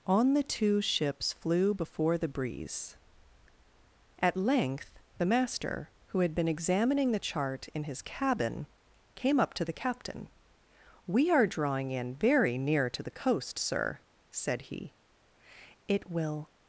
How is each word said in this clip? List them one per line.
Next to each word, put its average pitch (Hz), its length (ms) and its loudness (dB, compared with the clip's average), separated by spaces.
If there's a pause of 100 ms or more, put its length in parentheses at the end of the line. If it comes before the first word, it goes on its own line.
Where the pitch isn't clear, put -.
On 233 260 4
the 285 100 4
two 208 380 2
ships - 500 -2
flew 180 440 2
before 165 420 0
the 165 100 -2
breeze. 120 720 -6 (1200)
At - 180 2
length 185 640 0 (220)
the 175 80 2
master, - 640 -2 (160)
who 185 120 -2
had 170 140 2
been 165 140 2
examining 220 640 2
the 202 80 0
chart 135 540 -4
in 151 100 -4
his 143 180 -8
cabin, 147 680 -2 (480)
came 277 260 2
up - 140 0
to 170 100 -2
the 165 80 -6
captain. - 560 -6 (760)
"We 262 240 2
are 285 160 6
drawing 135 460 -2
in 127 240 -4
very 208 420 4
near 135 320 2
to - 140 -6
the - 80 -6
coast, - 480 -2
sir," - 400 -2 (320)
said - 400 -4
he. - 220 -10 (960)
"It 202 200 0
will 156 400 -4 (200)